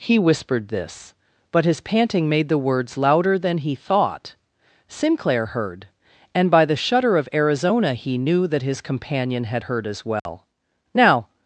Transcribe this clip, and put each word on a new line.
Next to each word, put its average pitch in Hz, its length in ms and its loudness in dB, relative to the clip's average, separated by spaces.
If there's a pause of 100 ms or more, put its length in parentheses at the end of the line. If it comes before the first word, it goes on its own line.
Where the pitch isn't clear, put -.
He 233 140 2
whispered 151 520 0
this, 95 440 -8 (380)
but 165 120 2
his 165 160 0
panting 214 480 -2
made 151 220 0
the 156 80 2
words 131 400 -2
louder 165 400 2
than 170 220 -2
he 143 160 -4
thought. 135 580 -2 (540)
Sinclair 165 580 -2
heard; 101 440 -8 (440)
and 180 160 2
by 165 160 6
the 151 100 0
shudder 240 420 0
of 143 140 -2
Arizona, 151 640 0
he 127 240 -4
knew 175 300 0
that 147 160 -2
his 135 180 -4
companion 127 600 -4
had 113 220 -4
heard 113 240 -4
as 101 180 -8
well. 104 400 -8 (480)
Now 165 360 4 (160)